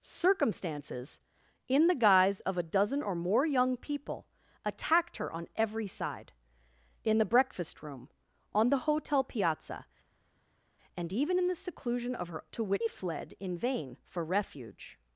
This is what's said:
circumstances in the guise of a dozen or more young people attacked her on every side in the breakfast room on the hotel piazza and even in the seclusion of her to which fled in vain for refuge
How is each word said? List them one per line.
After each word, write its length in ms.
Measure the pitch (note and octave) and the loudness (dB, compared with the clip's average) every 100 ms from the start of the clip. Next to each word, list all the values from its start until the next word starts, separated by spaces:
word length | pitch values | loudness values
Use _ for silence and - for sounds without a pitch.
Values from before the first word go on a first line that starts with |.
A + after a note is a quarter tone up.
circumstances 1160 | - - F4+ G4 C4 - F3+ D3 - B2+ B2+ - _ _ _ _ _ | -8 0 2 4 2 0 -4 -4 -6 -6 -6 -10 _ _ _ _ _
in 200 | C4+ E4+ | 4 4
the 80 | |
guise 440 | C#4+ A3 F#3+ F#3+ G3 | 6 6 8 6 2
of 160 | - F3+ | -2 -2
a 60 | |
dozen 400 | E3+ F3+ G#3 C#4 | 0 2 2 2
or 140 | A3+ F3 | -2 -2
more 300 | F3 A3 D#4+ | 2 2 2
young 320 | C4+ B3+ B3+ | 2 2 0
people 500 | - C#4+ - B2+ - _ _ _ G#3+ | -4 -6 -4 -8 -10 _ _ _ -8
attacked 520 | - - E4+ E4 - | -6 0 2 0 -6
her 140 | E3 | -6
on 160 | E3+ - - | -6 -8 -2
every 320 | A3 A3 G#3 | -2 -2 -6
side 440 | - D#3+ A2+ - _ _ _ _ _ _ _ | -4 -6 -6 -14 _ _ _ _ _ _ _
in 140 | G#3+ A3 | 0 2
the 80 | G3 | 4
breakfast 560 | A#3 C4 - E3 - | 4 2 -4 -6 -6
room 280 | D3+ C3+ A#2+ _ _ _ _ | -10 -10 -14 _ _ _ _
on 160 | G#3 A#3 | 0 2
the 100 | C4 | 2
hotel 440 | C#4+ D4+ D4+ C#4 | 2 0 0 -2
piazza 640 | C4 A#3 F3+ D#3 - - - _ _ _ _ _ _ _ _ _ _ - | 0 0 0 -2 -8 -12 -12 _ _ _ _ _ _ _ _ _ _ -8
and 160 | E3+ | -4
even 260 | G3+ D4 F4+ | -2 0 2
in 100 | F4+ | 0
the 60 | |
seclusion 600 | F4+ - - A#3+ A#3+ A#3+ | -2 -6 -6 -4 -2 -2
of 140 | B3 F3 | -6 -6
her 160 | E3+ _ | -8 _
to 120 | - | -6
which 200 | G#3 G3 A4+ | -2 0 0
fled 440 | - F3+ D3+ D3 - | -2 -6 -4 -8 -8
in 180 | F#3+ E3+ | -6 -2
vain 400 | A#3 B3 C3+ - | -2 -2 -6 -12
for 220 | _ F3 | _ -6
refuge 760 | D#3+ F#3+ G3 D3 A2+ - - - _ | -2 -2 -2 -10 -12 -12 -18 -20 _